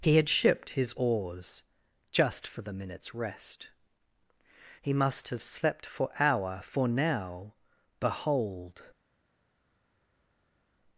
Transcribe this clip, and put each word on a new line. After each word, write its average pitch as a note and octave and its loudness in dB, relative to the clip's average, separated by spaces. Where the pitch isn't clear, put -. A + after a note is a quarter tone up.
He D3+ 6
had D3+ 6
shipped - 2
his B2+ -2
oars G2 -2
just - 2
for - -10
the G2+ -8
minute's F#2+ -8
rest. - -8
He C#3 0
must C#3 0
have A#2+ -6
slept - -2
for - -2
hour, G2 2
for C3 0
now, G#2+ -2
behold! G#2 -2